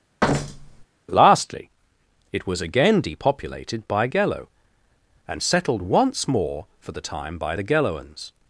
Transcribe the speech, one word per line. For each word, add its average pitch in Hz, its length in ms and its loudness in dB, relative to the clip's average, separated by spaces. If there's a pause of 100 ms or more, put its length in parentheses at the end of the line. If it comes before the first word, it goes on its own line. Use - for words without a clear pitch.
(1080)
Lastly, - 640 4 (600)
it 98 140 -4
was 90 160 -2
again 147 400 4
depopulated 98 840 -4
by 107 200 0
Gelo, 185 420 -2 (800)
and 78 160 -8
settled 147 400 0
once 190 460 0
more 80 380 -2 (160)
for - 100 -12
the - 100 -10
time 78 360 -8
by 80 180 -4
the 98 100 -6
Geloans. 87 680 -4 (180)